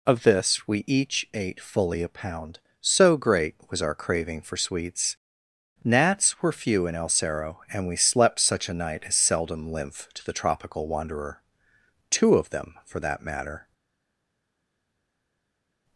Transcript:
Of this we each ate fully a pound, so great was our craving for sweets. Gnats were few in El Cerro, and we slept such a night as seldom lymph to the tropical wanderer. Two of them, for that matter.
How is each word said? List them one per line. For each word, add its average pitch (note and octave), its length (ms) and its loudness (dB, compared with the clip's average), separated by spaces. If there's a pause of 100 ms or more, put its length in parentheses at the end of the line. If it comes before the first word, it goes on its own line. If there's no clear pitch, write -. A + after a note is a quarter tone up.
Of A#2+ 180 2
this - 440 4
we G#2 200 -2
each C3+ 460 0
ate G2 280 -6
fully E2+ 400 0
a E2+ 80 -2
pound, E2 500 -10 (220)
so F3 360 6
great F#2 360 2 (160)
was F2+ 140 -4
our D2+ 100 0
craving E2 480 -4
for - 160 -10
sweets. - 600 -4 (680)
Gnats C#3+ 580 2
were E3+ 100 2
few G2+ 360 0
in E2 80 -4
El E2 140 -4
Cerro, D#2 520 -2 (100)
and F#2+ 160 -4
we F2 80 -4
slept - 440 4
such - 280 0
a G2+ 60 -6
night E2 300 -6
as - 120 -2
seldom D#2+ 560 0
lymph C#2+ 440 -8
to - 100 -14
the - 80 -6
tropical D#2+ 540 -4
wanderer. D#2 540 -6 (680)
Two A3 260 4
of F2 140 0
them, - 260 -8 (100)
for - 140 -8
that D2 220 -4
matter. D2 460 -8 (2250)